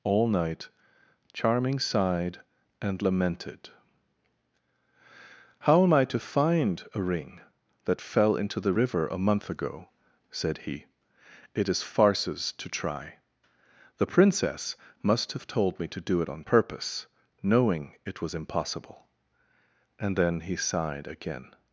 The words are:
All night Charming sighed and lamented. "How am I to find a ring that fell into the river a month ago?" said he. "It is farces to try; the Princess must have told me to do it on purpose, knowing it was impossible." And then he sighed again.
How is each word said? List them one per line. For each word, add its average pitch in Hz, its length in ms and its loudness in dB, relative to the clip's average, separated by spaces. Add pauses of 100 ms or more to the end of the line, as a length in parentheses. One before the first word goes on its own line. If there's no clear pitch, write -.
All 104 240 4
night 85 420 0 (640)
Charming 127 460 0
sighed 90 640 0 (400)
and 98 220 -4
lamented. 92 680 -2 (2000)
"How 165 160 8
am 175 100 6
I 135 120 6
to 123 140 -2
find 147 640 0 (120)
a 101 80 0
ring 85 380 -4 (440)
that - 160 0
fell 107 340 4
into 104 260 -2
the 98 120 2
river 92 380 0
a 92 100 -6
month 101 300 0
ago?" 73 400 -8 (420)
said - 380 -6
he. 69 160 -8 (680)
"It 98 160 0
is 90 140 0
farces 95 680 2
to - 160 -14
try; 76 500 -8 (760)
the 98 100 0
Princess - 680 2 (260)
must 107 300 0
have - 140 -10
told 95 320 0
me 85 100 -4
to - 120 -8
do 87 200 0
it 80 80 -2
on 78 160 -12
purpose, - 640 0 (360)
knowing 98 600 2
it - 160 -12
was 82 140 -6
impossible." - 760 -6 (880)
And 98 200 -2
then 85 240 2
he 87 140 -6
sighed 76 500 -4
again. 73 480 -12 (200)